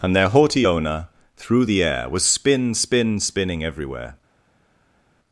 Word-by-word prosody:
And 90 0 0
their 95 -1 +4
haughty 140 +1 +4
owner, 80 -2 -2 0.3
through 120 +2 0
the 105 -6 +1
air, 85 - -2
Was - - -1
spin, 130 -4 +2
spin, 115 -1 0
spinning 90 -5 -3
everywhere. 70 -6 -10
95 Hz, 135 wpm, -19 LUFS, 80-120 Hz, 0.3 s, their